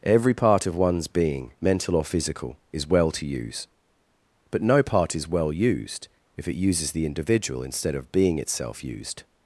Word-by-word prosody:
Every 115 +4 +5
part 110 -5 +4
of 95 -3 -3
one's 90 -3 +1
being, 70 -7 -1
mental 95 -1 +1
or 80 - +2
physical, - - -4
is 75 -2 -5
well 85 -2 +4
to 75 - -5
use; 65 -4 -7 0.8
but - - -2
no 130 +6 +6
part 85 -11 +1
is 80 -2 -4
well 80 -3 0
used 115 +9 -1 0.3
if - - -11
it - - -3
uses 90 -5 +1
the 80 +1 -2
individual 80 - -1
instead 65 +4 -3
of 70 -2 -8
being 95 -4 +3
itself - - -4
used. - - -9
85 Hz, 180 wpm, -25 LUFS, 75-95 Hz, 0.8 s, no